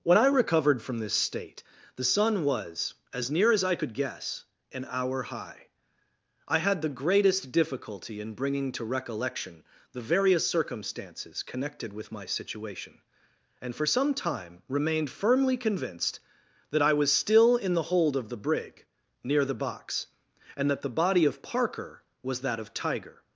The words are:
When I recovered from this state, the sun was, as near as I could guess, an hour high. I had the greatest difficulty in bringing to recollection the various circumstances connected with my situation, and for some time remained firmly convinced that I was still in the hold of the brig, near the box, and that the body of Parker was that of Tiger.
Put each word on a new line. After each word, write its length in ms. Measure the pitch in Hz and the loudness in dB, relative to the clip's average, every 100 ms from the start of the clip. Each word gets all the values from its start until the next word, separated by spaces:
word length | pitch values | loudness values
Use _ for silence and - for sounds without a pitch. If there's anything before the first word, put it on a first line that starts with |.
When 140 | 165 190 | 6 6
I 80 | |
recovered 560 | 262 277 - 165 143 127 | 8 4 4 4 4 2
from 160 | - 117 | 0 -4
this 160 | 107 | -2
state, 480 | - - 113 87 - - - - | -2 -2 -4 -8 -14 -20 -20 -16
the 80 | - | -4
sun 400 | 127 202 220 208 | 0 2 2 2
was, 520 | 143 120 90 82 - - _ | 2 0 -4 -6 -8 -8 _
as 160 | 127 123 | -6 -2
near 220 | 156 220 | 2 4
as 120 | 214 | 4
I 120 | 185 | 2
could 180 | 175 139 | 0 -2
guess, 520 | 113 135 87 - - - _ _ | -2 -4 -4 -10 -10 -16 _ _
an 140 | 127 123 | -10 -6
hour 340 | 127 127 131 | -4 -2 -4
high. 440 | 120 120 90 - - _ _ _ _ _ _ _ - | -6 -8 -10 -14 -20 _ _ _ _ _ _ _ -2
I 100 | 160 | 0
had 240 | 180 185 | 2 0
the 80 | 151 | -2
greatest 640 | 131 147 202 196 185 135 | -2 2 4 4 2 0
difficulty 680 | 160 156 127 - 101 - 104 | 2 2 0 -6 -10 -8 -8
in 140 | 110 | -6
bringing 380 | 104 139 139 135 | -4 -2 0 -2
to 120 | 127 | -4
recollection 760 | 113 127 127 110 123 - 92 82 _ - _ | -4 -4 -4 -4 -4 -4 -10 -14 _ -20 _
the 80 | 127 | -10
various 480 | 113 185 196 175 - | 0 2 4 4 2
circumstances 920 | 175 151 113 104 - 95 78 85 87 | 0 -2 -4 -6 -10 -10 -12 -10 -10
connected 500 | - 127 143 - 110 | -8 -6 -6 -6 -8
with 180 | 104 107 | -8 -10
my 140 | 107 | -10
situation, 760 | 95 - 104 107 107 98 85 - _ _ _ _ _ _ | -6 -8 -6 -8 -8 -10 -14 -18 _ _ _ _ _ _
and 140 | 123 | -8
for 100 | 123 | -2
some 300 | 151 247 285 | 0 2 2
time 480 | 269 175 120 87 87 - | 0 -2 -4 -8 -16 -4
remained 440 | 139 156 160 147 | -2 0 0 -2
firmly 440 | - 214 262 262 | -2 2 4 2
convinced 640 | 254 226 190 123 87 - - _ _ _ _ _ | 0 -2 -2 -4 -4 -6 -6 _ _ _ _ _
that 100 | 151 | 0
I 120 | 147 | 2
was 200 | 147 143 | 2 2
still 420 | - - 220 233 | 0 4 6 6
in 200 | 240 202 | 4 2
the 160 | 175 151 | 0 2
hold 240 | 180 160 | 2 4
of 140 | 135 110 | 2 -4
the 80 | 113 | -6
brig, 480 | 127 143 90 - _ _ _ _ | -2 -2 -2 -14 _ _ _ _
near 220 | 123 147 | 0 2
the 80 | 135 | 2
box, 540 | 120 135 107 - - - _ _ _ - - | 0 -4 -4 -8 -8 -8 _ _ _ -14 -2
and 100 | 143 | 0
that 100 | 139 | 0
the 80 | 131 | -2
body 360 | 120 180 185 | 0 2 4
of 180 | 151 - | 4 2
Parker 580 | - 247 247 - 85 76 _ _ | -4 0 0 -2 -10 -12 _ _
was 180 | 127 127 | -6 -2
that 180 | 131 113 | -2 -2
of 140 | 107 | -6
Tiger. 480 | - 160 123 92 76 _ | -6 -4 -4 -6 -20 _